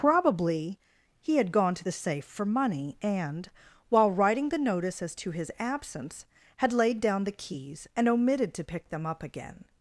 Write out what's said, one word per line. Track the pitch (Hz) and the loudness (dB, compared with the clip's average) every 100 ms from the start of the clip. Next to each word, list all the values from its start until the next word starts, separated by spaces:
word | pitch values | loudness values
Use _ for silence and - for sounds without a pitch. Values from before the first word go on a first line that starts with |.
Probably, | 285 339 349 180 170 160 160 196 _ _ _ _ | 6 6 4 2 0 -2 -6 -10 _ _ _ _
he | - | 0
had | 311 190 | 2 4
gone | 214 185 | 2 2
to | 180 | 0
the | 190 | -4
safe | - 190 147 | -4 -4 -4
for | - - | -6 -6
money, | 202 233 269 147 285 - | -2 0 0 -2 -6 -4
and, | 208 196 151 156 185 _ - _ _ | -4 -2 -4 -6 -10 _ -20 _ _
while | 226 214 | 4 4
writing | 185 202 233 294 | 4 4 4 0
the | 330 | 0
notice | 262 180 180 - | 0 0 -2 -4
as | 175 - | -10 -8
to | 185 | -8
his | 165 160 - | -6 -8 -6
absence, | 233 285 - 151 143 - - _ _ - | -6 -6 -8 -10 -10 -12 -20 _ _ 0
had | 247 | 2
laid | 240 226 226 | 4 2 2
down | 220 196 | 0 2
the | 196 | -2
keys | - - 139 135 151 - - | -6 -12 -10 -10 -14 -8 0
and | 233 | 2
omitted | 240 247 277 202 | 4 2 2 0
to | - | -4
pick | 156 165 _ | -8 -8 _
them | 156 160 | -8 -6
up | 160 | -8
again. | 156 139 - - - _ | -10 -12 -14 -18 -20 _